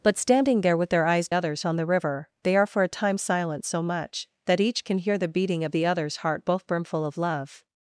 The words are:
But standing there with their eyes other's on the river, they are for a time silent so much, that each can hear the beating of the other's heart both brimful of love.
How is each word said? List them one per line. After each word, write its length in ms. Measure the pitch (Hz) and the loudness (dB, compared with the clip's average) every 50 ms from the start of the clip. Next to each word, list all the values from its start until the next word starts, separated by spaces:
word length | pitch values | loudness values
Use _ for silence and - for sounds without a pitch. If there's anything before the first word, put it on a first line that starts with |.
| - | 2
But 140 | 214 202 | 2 2
standing 440 | - - - 247 269 269 277 247 214 | 2 2 4 4 4 4 4 2 4
there 160 | 180 180 170 | 4 2 2
with 120 | 165 180 175 | 2 2 2
their 160 | 180 170 156 | 2 2 4
eyes 240 | 165 170 175 170 - | 4 2 2 0 0
other's 320 | 170 180 160 160 151 151 - | -2 -2 -2 -2 -6 -4 -2
on 120 | 175 160 | -2 0
the 100 | 165 165 | 0 0
river, 420 | 165 180 180 - 151 139 139 147 _ _ _ | 0 0 0 0 -2 -4 -4 -8 _ _ _
they 140 | _ 185 185 | _ 2 2
are 100 | 196 202 | 2 2
for 160 | - - 208 | 2 2 0
a 60 | 190 175 | 0 0
time 300 | - - 214 202 196 196 | 0 -2 0 0 0 -2
silent 460 | - - 180 180 175 165 151 143 - | -2 -2 0 0 0 -2 -4 -6 -6
so 180 | - - 170 | -4 -4 -2
much, 460 | 165 170 175 170 147 - - - - _ _ _ _ | -2 -2 -4 -4 -6 -8 -10 -12 -12 _ _ _ _
that 140 | - 180 180 | 0 2 2
each 240 | 202 233 240 - - | 2 0 0 -4 -4
can 140 | - 196 190 | -2 -4 -2
hear 200 | 175 208 202 190 | 0 -2 0 0
the 100 | 185 165 | -2 -2
beating 360 | 160 185 190 180 175 165 160 | 0 -2 0 0 0 -2 -2
of 80 | 151 | -2
the 140 | 151 160 160 | 0 0 0
other's 320 | 170 180 170 156 151 - - | 2 0 0 -2 -4 -6 -4
heart 260 | - 165 151 - _ | -2 -2 -2 -2 _
both 220 | - 180 185 _ | -2 -2 -2 _
brimful 400 | - 175 170 170 - - 160 156 | -4 -4 -4 -2 -2 -4 -2 -2
of 100 | 147 139 | -4 -4
love. 480 | 170 170 175 160 143 139 143 - - _ _ _ _ | -4 -2 -2 -2 -4 -6 -10 -14 -20 _ _ _ _